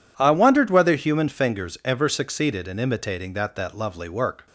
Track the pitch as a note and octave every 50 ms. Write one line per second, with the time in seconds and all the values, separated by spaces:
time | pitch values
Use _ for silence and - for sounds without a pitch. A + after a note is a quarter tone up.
0 | _ _ _ - C3+ C#3+ D3+ E3+ A3 C4 C4 D4 C4+ G#3+ F#3 F3+ F3 F3 E3 C#3+
1 | - D#3 D3+ D#3 D#3+ C#3+ - - C#3 B2 A2 G2 F#2 E2+ - - - B2+ C3 B2
2 | D3+ C#3+ - - B2+ - - - D#3 D3 A2 F#2 E2+ F#2 F#2 G#2+ B2 C3 A#2+ G#2
3 | - G#2+ F#2+ F2+ F#2 F#2 F#2 G2+ G#2 G#2 - - F#2+ E2+ - G#2 A2 G#2 F2 E2+
4 | E2+ E2+ E2+ A2+ B2+ G2 - - - _